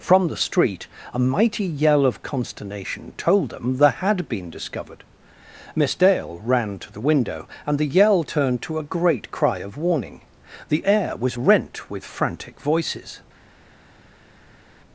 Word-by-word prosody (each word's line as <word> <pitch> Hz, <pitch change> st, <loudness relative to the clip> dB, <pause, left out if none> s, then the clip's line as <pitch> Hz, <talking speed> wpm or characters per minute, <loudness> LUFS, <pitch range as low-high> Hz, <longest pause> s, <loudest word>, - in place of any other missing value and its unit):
From 185 Hz, -1 st, +5 dB
the -, -, -7 dB
street -, -, +1 dB, 0.3 s
a 125 Hz, -, -3 dB
mighty 200 Hz, -, +2 dB
yell 150 Hz, -3 st, +3 dB
of 125 Hz, -, -3 dB
consternation 105 Hz, -7 st, -6 dB
told -, -, +3 dB
them 125 Hz, +2 st, -3 dB
the 145 Hz, -3 st, +5 dB
had 190 Hz, -3 st, 0 dB
been 95 Hz, -7 st, -5 dB
discovered. -, -, -9 dB, 0.7 s
Miss 150 Hz, -3 st, +2 dB
Dale 185 Hz, -, +2 dB
ran 110 Hz, -3 st, 0 dB
to -, -, -12 dB
the 110 Hz, +7 st, -6 dB
window, 120 Hz, -, +1 dB, 0.2 s
and 150 Hz, 0 st, +1 dB
the 150 Hz, -, +1 dB
yell 190 Hz, +4 st, +5 dB
turned 135 Hz, -6 st, -1 dB
to 160 Hz, 0 st, -3 dB
a 150 Hz, -2 st, -9 dB
great 170 Hz, -, 0 dB
cry -, -, 0 dB
of 100 Hz, +5 st, -10 dB
warning. 165 Hz, -2 st, -2 dB, 0.4 s
The 150 Hz, -, +1 dB
air 205 Hz, -1 st, +3 dB
was 125 Hz, 0 st, -2 dB
rent 120 Hz, -, +2 dB
with -, -, -8 dB
frantic -, -, -5 dB
voices. 160 Hz, +3 st, -2 dB
145 Hz, 150 wpm, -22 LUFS, 120-170 Hz, 0.7 s, From